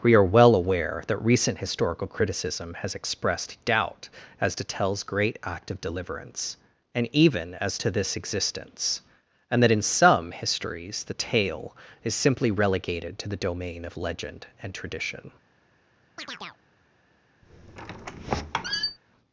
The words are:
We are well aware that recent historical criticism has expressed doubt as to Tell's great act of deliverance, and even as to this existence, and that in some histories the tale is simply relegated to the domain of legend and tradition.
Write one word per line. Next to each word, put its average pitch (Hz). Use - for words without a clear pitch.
We 117
are 101
well 117
aware 87
that 107
recent 113
historical 92
criticism 87
has -
expressed -
doubt 110
as 101
to -
Tell's 101
great 104
act 87
of 92
deliverance, 85
and 120
even 110
as 98
to 117
this 95
existence, -
and 120
that 113
in 107
some 101
histories 85
the -
tale 92
is -
simply 131
relegated 92
to 107
the 101
domain 87
of 85
legend 82
and 98
tradition. -